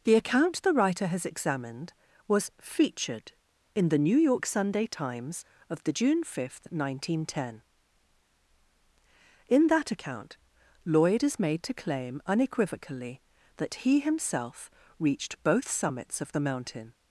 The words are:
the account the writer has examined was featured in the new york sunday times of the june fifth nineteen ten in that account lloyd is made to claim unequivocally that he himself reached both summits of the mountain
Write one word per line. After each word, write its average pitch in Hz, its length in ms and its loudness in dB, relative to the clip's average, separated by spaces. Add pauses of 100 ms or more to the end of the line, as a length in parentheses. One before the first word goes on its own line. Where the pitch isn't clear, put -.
the 220 120 6
account 277 480 2
the 381 100 2
writer 196 340 2
has 175 200 -4
examined 127 640 -6 (320)
was 208 320 2
featured - 720 -2 (420)
in 175 160 2
the 151 80 4
new 156 180 4
york 294 300 4
sunday 202 400 -2
times 127 580 -8 (240)
of - 160 -8
the 156 80 0
june 285 320 2
fifth - 480 -8
nineteen 156 560 -2
ten 120 360 -6 (1900)
in 294 200 6
that 320 220 2
account 127 480 -8 (480)
lloyd 175 380 4
is 285 160 0
made 160 240 0
to 262 100 -8
claim 131 540 -6
unequivocally 170 920 -2 (340)
that - 300 -6
he 277 120 6
himself 277 720 -2 (300)
reached - 420 -2
both 175 260 2
summits - 540 -4
of 139 120 -8
the 147 140 0
mountain 123 460 -8 (180)